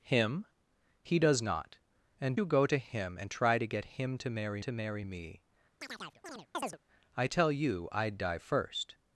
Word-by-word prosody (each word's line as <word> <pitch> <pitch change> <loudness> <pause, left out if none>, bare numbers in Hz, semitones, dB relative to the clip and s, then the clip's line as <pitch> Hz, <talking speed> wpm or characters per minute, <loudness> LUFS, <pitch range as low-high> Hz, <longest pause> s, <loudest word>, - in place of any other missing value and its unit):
"Him? 130 - +3 0.6
He 170 -1 +3
does 150 -7 +6
not. 105 - -3 0.4
And 130 -2 0
you 210 - +3
go 140 -4 +6
to 150 - +4
him 95 -7 -5
and 100 0 -8
try 115 -1 +5
to 115 - 0
get 105 -2 -3
him 130 -1 -4
to 130 - -4
marry 105 -2 -3
to 130 - -4
marry 110 -2 -4
me. 90 -5 -11 1.7
I 125 - +3
tell 160 +5 +4
you 140 - 0
I'd 105 -1 -1
die 90 -3 -1
first." - - -2
115 Hz, 165 wpm, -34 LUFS, 100-140 Hz, 1.7 s, does